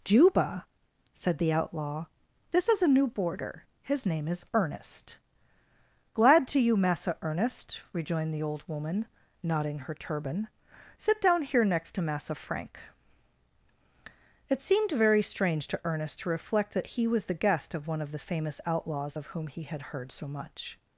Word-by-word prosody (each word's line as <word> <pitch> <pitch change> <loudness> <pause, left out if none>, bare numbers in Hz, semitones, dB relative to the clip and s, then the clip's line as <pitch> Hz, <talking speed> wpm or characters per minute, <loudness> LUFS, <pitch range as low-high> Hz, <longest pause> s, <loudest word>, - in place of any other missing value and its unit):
"Juba," 300 - +6 0.5
said 175 -4 -1
the 160 0 +2
outlaw, 155 0 -2 0.4
"this 355 +4 +2
is 445 -4 +4
a 355 - +5
new 275 -1 +7
boarder. 195 -9 -4 0.2
His 280 -1 -1
name 160 -5 -1
is 175 +1 -3
Ernest." - - -2 1.0
"Glad 260 +6 +8
to 280 - +3
you, 235 -2 +5
Massa 180 -3 +1
Ernest," 175 +11 -2
rejoined 160 -2 -2
the 155 - -3
old 150 -1 -4
woman, 160 +7 -3 0.4
nodding 150 -3 -1
her 140 +3 -7
turban. 155 +6 -4 0.5
"Sit 430 0 +1
down 350 -4 +5
here 255 -5 +3
next 165 -4 0
to 190 - -1
Massa 155 -1 -3
Frank." 150 - -7 1.7
It 270 -2 +2
seemed 395 +8 +3
very 215 -6 +6
strange 170 -8 0
to - - -4
Ernest 155 -2 -3
to 190 - -4
reflect 205 +5 -1
that 185 +4 -4
he 235 -1 +2
was 230 -3 0
the 180 - 0
guest 170 -2 +1
of 160 -2 -6
one 160 -1 -2
of 150 -1 -6
the 150 - -6
famous 155 -3 -4
outlaws 155 -3 -3
of 150 -1 -8
whom 160 -2 -6
he 155 +3 -9
had 150 -1 -8
heard 130 -2 -9
so 150 - -8
much. 140 0 -8
170 Hz, 165 wpm, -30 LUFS, 155-225 Hz, 1.7 s, Glad